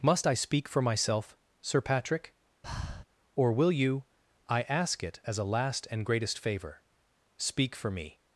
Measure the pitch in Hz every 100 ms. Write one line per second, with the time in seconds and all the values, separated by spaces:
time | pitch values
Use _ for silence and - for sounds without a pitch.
0 | 143 175 160 127 - 143 - 143 127 107
1 | - 107 - - _ _ - 143 - 131
2 | - 160 - _ _ _ - - - -
3 | - _ _ - 123 113 170 156 131 135
4 | - _ _ _ - 120 120 147 175 -
5 | 85 - - 107 101 113 135 123 - 110
6 | 107 117 107 - 113 101 78 - _ _
7 | _ _ _ _ - - 131 - 110 95
8 | 76 - _